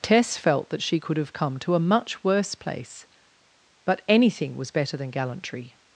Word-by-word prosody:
Tess 230 Hz, +1 st, +4 dB
felt 160 Hz, -5 st, +1 dB
that -, -, -5 dB
she 165 Hz, -, +1 dB
could 160 Hz, 0 st, -4 dB
have 150 Hz, -2 st, -3 dB
come 145 Hz, -4 st, -3 dB
to 175 Hz, +6 st, 0 dB
a -, -, +3 dB
much 205 Hz, +8 st, +1 dB
worse 195 Hz, 0 st, +1 dB
place; -, -, -10 dB, 0.8 s
but 185 Hz, -, +1 dB
anything 210 Hz, -, +4 dB
was 130 Hz, -1 st, -8 dB
better 150 Hz, -2 st, -1 dB
than 135 Hz, -2 st, -8 dB
gallantry. 125 Hz, -1 st, -7 dB
160 Hz, 180 wpm, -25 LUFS, 135-200 Hz, 0.8 s, Tess